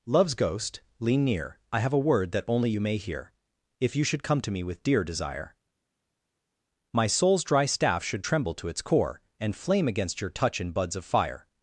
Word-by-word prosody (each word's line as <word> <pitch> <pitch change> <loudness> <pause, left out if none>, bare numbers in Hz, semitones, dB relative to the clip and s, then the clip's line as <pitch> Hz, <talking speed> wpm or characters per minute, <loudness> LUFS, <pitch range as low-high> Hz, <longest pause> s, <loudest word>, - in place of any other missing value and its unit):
Love's 165 +5 +5
ghost, 105 -2 -2 0.2
lean 125 +4 +3
near, 130 -4 -2
I 115 - +1
have 135 +4 0
a 140 -1 +3
word 95 - +3
that - - -2
only 120 0 +2
you 105 -2 -1
may 105 0 0
hear. - - -8 0.5
If 125 +1 0
you 150 - +3
should 155 -1 0
come 150 -2 +1
to 110 - -4
me 95 -2 -3
with 90 -1 -8
dear 140 0 +4
desire, 80 -5 -6 1.4
My 115 -2 +3
soul's 180 - +4
dry 140 -1 +4
staff 135 - +2
should - - -4
tremble 85 - 0
to 85 - -7
its 85 - -4
core - - +1 0.2
And 105 -2 -3
flame 185 - +1
against 100 -6 -2
your - - -5
touch - - 0
in 90 0 -5
buds 90 0 -2
of 95 -3 -8
fire. - - 0
115 Hz, 205 wpm, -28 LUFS, 95-140 Hz, 1.4 s, Love's